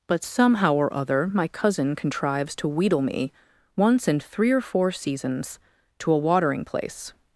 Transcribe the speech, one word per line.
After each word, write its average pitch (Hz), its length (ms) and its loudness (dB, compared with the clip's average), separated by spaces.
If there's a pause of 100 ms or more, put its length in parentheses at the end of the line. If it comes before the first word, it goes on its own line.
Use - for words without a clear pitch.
But 170 160 0
somehow 214 500 4
or 147 200 2
other 139 340 0
my 196 220 0
cousin 147 480 0
contrives 143 600 -4
to - 120 -4
wheedle 156 340 0
me 131 300 -4 (440)
once 226 320 2
in 147 120 2
three 226 300 0
or 262 100 2
four 185 300 0
seasons - 680 -6 (400)
to 165 140 0
a 151 60 4
watering 156 460 0
place. - 480 -8 (220)